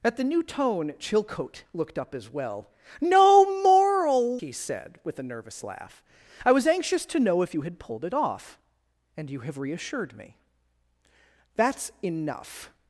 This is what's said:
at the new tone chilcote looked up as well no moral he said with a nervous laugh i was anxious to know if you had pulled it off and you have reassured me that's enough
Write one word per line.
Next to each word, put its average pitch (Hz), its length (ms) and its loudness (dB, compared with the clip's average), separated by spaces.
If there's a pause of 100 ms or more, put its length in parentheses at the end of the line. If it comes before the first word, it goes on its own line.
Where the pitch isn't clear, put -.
at 233 140 0
the 262 60 -2
new 320 180 0
tone 202 520 -2
chilcote - 680 -4 (100)
looked 160 260 -4
up 131 160 -8
as 113 140 -10
well 117 420 -8 (280)
no 392 600 6
moral 370 760 4
he 156 160 -10
said - 500 -10
with 156 160 -8
a 135 60 -8
nervous 117 400 -12
laugh - 400 -14 (400)
i 254 80 6
was 262 140 4
anxious 339 400 0
to 330 140 -2
know 180 220 2
if 175 140 -4
you 151 80 -2
had 175 160 -10
pulled 117 260 -10
it 180 80 -6
off 226 460 -4 (580)
and 151 140 -10
you 139 100 -8
have 139 180 -10
reassured 147 580 -8
me - 200 -20 (1160)
that's 254 360 -2 (120)
enough 160 680 -8 (200)